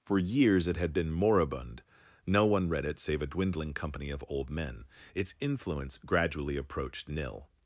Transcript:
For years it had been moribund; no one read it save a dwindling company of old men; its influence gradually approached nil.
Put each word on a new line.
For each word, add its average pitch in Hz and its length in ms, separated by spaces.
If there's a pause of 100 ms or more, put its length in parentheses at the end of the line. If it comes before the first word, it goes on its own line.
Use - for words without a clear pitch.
For 101 120
years 95 500
it 85 100
had 82 160
been 82 180
moribund; 78 720 (420)
no 101 200
one 98 240
read 73 160
it 76 120
save 78 240
a 76 60
dwindling 80 460
company 73 360
of 71 180
old 69 220
men; 69 360 (280)
its 95 260
influence 87 600
gradually 73 580
approached 69 500
nil. 69 440 (140)